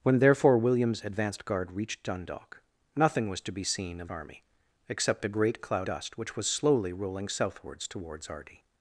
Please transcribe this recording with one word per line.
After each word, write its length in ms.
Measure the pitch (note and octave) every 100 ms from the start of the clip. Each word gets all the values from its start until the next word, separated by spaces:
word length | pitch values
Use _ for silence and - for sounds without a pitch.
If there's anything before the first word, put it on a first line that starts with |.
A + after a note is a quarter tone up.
When 140 | C3+ C3
therefore 400 | C#3 C#3 D3 A#2+
William's 480 | A#2+ A#2+ A#2 G#2+
advanced 400 | G#2 F#2+ G#2+ -
guard 260 | - G2 F2+
reached 280 | F#2 A2 -
Dundalk, 640 | - F2+ D#2+ D2 - - _ _ _
nothing 340 | - D#3 C#3 G#2+
was 100 | F#2
to 100 | -
be 120 | F#2+
seen 380 | F#2 - F2+ F2
of 80 | E2+
Army, 320 | E2+ D2 C#2 _ _ _ _ -
except 360 | A2+ - A2+
a 40 | G#2
great 340 | G#2+ A2 A2+
cloud 260 | - G2 F#2+
dust 320 | D#2+ - -
which 180 | A2+ -
was 120 | G2+
slowly 440 | - C#3+ C3+ F#2
rolling 380 | F2+ G2+ F#2+ G2
southwards 580 | - G#2+ - - C#2+ -
towards 400 | G#2+ E2 D2+ -
Ardee. 360 | D2+ C#2 - _ _